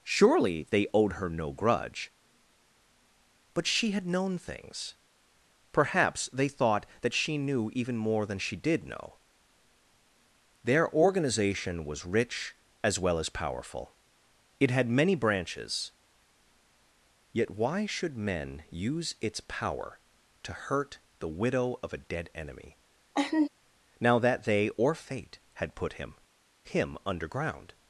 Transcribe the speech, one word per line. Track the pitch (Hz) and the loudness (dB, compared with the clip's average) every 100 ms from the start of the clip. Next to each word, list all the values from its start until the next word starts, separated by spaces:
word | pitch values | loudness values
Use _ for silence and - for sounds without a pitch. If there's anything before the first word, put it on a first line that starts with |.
Surely | - - 208 339 104 80 - | -2 6 8 8 4 0 2
they | 104 104 | 2 4
owed | 104 104 | 4 4
her | 85 90 | 2 -4
no | 80 76 | -2 -4
grudge. | 69 107 92 58 - - _ _ _ _ _ _ _ _ _ _ _ _ _ _ | 0 2 2 -2 -10 -14 _ _ _ _ _ _ _ _ _ _ _ _ _ _
But | - 165 | -2 0
she | - 226 | 0 2
had | 202 175 | 0 0
known | 180 190 180 | -2 0 -4
things. | - - - - - - _ _ _ _ _ _ _ | -8 -12 -12 -12 -12 -14 _ _ _ _ _ _ _
Perhaps | - 139 180 120 - - | 2 4 4 2 0 -6
they | 127 143 | -2 -2
thought | - 120 104 - - | 2 4 4 -2 -4
that | 123 | -2
she | - - 151 | 0 -2 -2
knew | 139 135 107 | 0 0 0
even | 127 120 120 | -2 -2 -2
more | 110 110 | 0 0
than | 104 95 | 0 -4
she | - | -4
did | 92 151 165 | -4 0 -2
know. | 65 - - - _ _ _ _ _ _ _ _ _ _ _ _ _ _ | -2 -12 -12 -18 _ _ _ _ _ _ _ _ _ _ _ _ _ _
Their | 110 147 165 | 2 2 4
organization | 156 180 190 143 110 101 95 95 85 | 4 4 4 0 2 0 0 -4 -6
was | 76 73 | -6 -8
rich | 90 104 123 - - - _ _ | 0 0 0 -4 -10 -14 _ _
as | 107 95 | -2 2
well | 90 82 | 2 2
as | 78 | -2
powerful. | - 80 62 - 60 - _ _ _ _ _ _ _ | -4 -4 -6 -8 -12 -12 _ _ _ _ _ _ _
It | 135 | 2
had | 127 123 | 2 2
many | 123 170 | 4 4
branches. | 170 113 98 85 - 55 - - _ _ _ _ _ _ _ _ _ _ _ _ _ _ | 4 2 2 -2 -10 -6 -6 -8 _ _ _ _ _ _ _ _ _ _ _ _ _ _
Yet | 107 110 | -4 -4
why | 98 120 185 | -2 -2 -2
should | 214 - 175 123 | -4 -4 -6 -4
men | 104 87 69 69 - | -4 -2 -6 -10 -12
use | 85 104 160 160 - | -6 -4 -4 -6 -6
its | 110 - - | -6 -6 -10
power | - 104 69 - - _ _ _ _ | -6 -4 -4 -8 -14 _ _ _ _
to | - | -14
hurt | - - 139 139 - _ _ | -12 -4 -2 -4 -14 _ _
the | 82 | -8
widow | 80 120 127 123 120 | -2 0 0 -2 -4
of | - | -8
a | 76 | -10
dead | - 85 80 | -8 -8 -8
enemy, | 80 73 64 - _ _ _ _ - 285 320 294 _ _ _ _ _ | -12 -12 -14 -18 _ _ _ _ -2 0 2 0 _ _ _ _ _
now | 120 120 | 2 4
that | 123 127 | 4 0
they | - 104 104 | 2 2 2
or | - 127 | 2 0
fate | 160 - 131 - - _ | 0 -8 -12 -12 -20 _
had | - 82 | -8 -8
put | - 82 | -4 -6
him | - 67 - _ _ _ _ | -6 -14 -14 _ _ _ _
him | - 180 80 71 98 | -4 -2 -2 -4 -6
underground? | 87 78 127 151 73 - _ | -4 -4 -4 -6 -8 -16 _